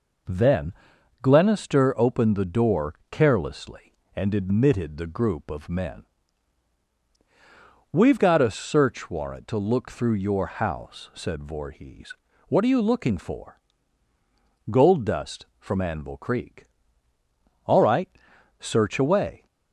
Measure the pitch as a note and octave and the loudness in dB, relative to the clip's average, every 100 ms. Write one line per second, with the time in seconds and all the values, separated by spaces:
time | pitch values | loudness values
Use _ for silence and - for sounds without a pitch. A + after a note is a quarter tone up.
0 | _ _ - F#2 A#2+ G#2 D2+ - _ _ | _ _ -10 0 2 2 -2 -12 _ _
1 | _ _ C3 C#3+ G3+ G#3 - D3 C3 A#2 | _ _ 4 6 6 0 0 2 2 2
2 | A#2+ B2+ A2 G2+ F#2 A#2 A#2 F2 D2 - | 0 2 0 0 -2 0 0 0 -4 -10
3 | _ - D3+ A2+ C#2 - - - _ _ | _ 0 2 2 -2 -10 -18 -20 _ _
4 | _ - G2 G2+ F#2 G2+ C#3 F#2+ D#2+ D2+ | _ -6 -2 -2 0 2 4 2 -4 -8
5 | E2+ D#2+ A#2 D#2 - D2+ - F2+ F2+ - | -10 -2 -2 -2 -8 -12 -6 -6 -6 -10
6 | _ _ _ _ _ _ _ _ _ _ | _ _ _ _ _ _ _ _ _ _
7 | _ _ _ _ _ - - _ _ D3 | _ _ _ _ _ -20 -20 _ _ 2
8 | B3+ B3 G3+ C3+ A#2 - - D3+ C3 - | 4 4 4 4 2 0 -2 2 2 0
9 | - D#2+ C#2 C2 - A2 G2+ B2 - - | -10 -8 -8 -12 -6 -4 0 -2 -4 -4
10 | A#2+ G#2+ G2 G2 F2 - G#2+ B1+ A1+ - | -2 0 0 -2 -4 -4 -4 -4 -12 -18
11 | - - - D#2 D2 D#2 C#2+ - C#2 G#1 | -20 -12 -10 -8 -10 -10 -10 -14 -20 -20
12 | - - _ _ _ D#3 B3 C4 G#3 B3 | -20 -20 _ _ _ 0 2 2 0 0
13 | C3+ F2+ - C2 - _ _ _ _ _ | -2 -4 -6 -12 -14 _ _ _ _ _
14 | _ _ _ _ _ _ - A2 D3+ F#3 | _ _ _ _ _ _ -2 4 6 4
15 | G#2+ D#2+ C#2 - - _ - G2 F#2 D#2 | 0 -4 -6 -16 -20 _ -6 -4 -2 -6
16 | C#2 - - A#2+ - - _ _ _ _ | -10 -12 -6 -6 -6 -20 _ _ _ _
17 | _ _ _ _ _ _ - D3+ C3 B2+ | _ _ _ _ _ _ 0 4 4 2
18 | F#3 _ _ _ _ _ - A#2 G#2 - | -4 _ _ _ _ _ -2 0 0 0
19 | C#3 G3 G#2+ - _ _ _ | 0 0 -2 -8 _ _ _